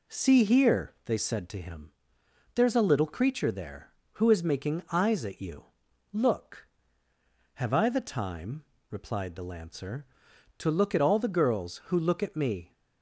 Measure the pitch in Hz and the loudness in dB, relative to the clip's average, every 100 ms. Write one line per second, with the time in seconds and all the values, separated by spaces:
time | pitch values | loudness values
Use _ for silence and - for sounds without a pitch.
0 | _ - - 262 202 254 269 107 - _ | _ -2 4 6 6 6 6 4 -2 _
1 | - 110 - 110 87 98 85 80 76 _ | -4 -4 -2 -4 -6 -10 -10 -12 -16 _
2 | _ _ _ _ _ - 240 233 202 143 | _ _ _ _ _ 0 2 4 4 4
3 | 156 - 262 262 139 95 78 71 - _ | 2 0 -2 0 -4 -4 -10 -14 -20 _
4 | _ - 226 208 170 135 147 160 - 170 | _ 0 2 4 2 -2 -2 -6 -4 -2
5 | 208 208 110 - 92 73 - _ _ _ | 0 0 -4 -8 -10 -10 -18 _ _ _
6 | _ 208 247 - _ - _ _ _ _ | _ 0 0 0 _ -20 _ _ _ _
7 | _ _ _ _ _ - 120 139 233 254 | _ _ _ _ _ -6 0 2 2 0
8 | - - 98 85 92 151 _ _ _ 104 | -4 -6 -4 -6 -8 -10 _ _ _ -12
9 | - 104 92 85 90 85 82 - 92 131 | -6 -6 -6 -8 -10 -10 -14 -12 -10 -10
10 | 143 _ _ - _ _ 160 160 202 180 | -12 _ _ -20 _ _ -2 0 0 2
11 | 147 214 226 175 139 107 87 - - 175 | 4 2 0 2 2 0 -4 -12 -4 0
12 | 165 170 202 151 135 95 82 _ _ _ | 0 -2 -4 -2 -2 -2 -8 _ _ _